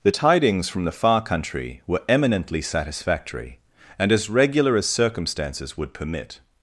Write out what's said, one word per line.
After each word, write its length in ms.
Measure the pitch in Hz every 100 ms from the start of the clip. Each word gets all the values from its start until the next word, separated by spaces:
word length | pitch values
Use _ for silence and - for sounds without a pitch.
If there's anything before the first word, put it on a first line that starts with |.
The 80 | 101
tidings 600 | - 151 175 131 92 87
from 160 | 95
the 80 | 87
far 280 | - 113 113
country 600 | 110 85 78 71 62 64
were 180 | - 87 -
eminently 540 | 131 135 101 80 80
satisfactory, 960 | - 82 73 73 - 80 - 64 60 - _ _ - -
and 140 | 101
as 160 | 110 107
regular 480 | 113 143 147 139 110
as 100 | -
circumstances 880 | - 117 107 85 - 73 69 67 -
would 160 | 71
permit. 460 | - 76 80 58 - _ _